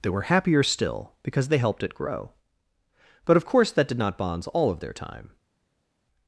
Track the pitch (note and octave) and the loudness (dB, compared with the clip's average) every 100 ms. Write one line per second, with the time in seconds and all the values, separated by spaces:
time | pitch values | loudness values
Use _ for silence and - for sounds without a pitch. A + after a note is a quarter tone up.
0 | G2 G2 - F#3 F#3 D3 C3+ - F2+ G#1+ | -2 -4 0 2 4 2 2 0 -4 -4
1 | - _ - C#3+ C3 D3+ A#2+ - G2+ - | -12 _ -4 -4 0 2 0 -2 -8 -6
2 | - - - _ _ _ _ _ _ _ | -6 -6 -10 _ _ _ _ _ _ _
3 | _ _ - E3+ - C4 G#3+ - C#3 A#2+ | _ _ 2 2 6 2 4 2 0 0
4 | G#2 G2 F#2 E2+ - E3 C#3 D#2+ D2 - | -2 -2 -4 -4 -4 0 0 -2 -8 -10
5 | - - - _ _ _ _ _ _ _ | -14 -14 -18 _ _ _ _ _ _ _
6 | _ _ | _ _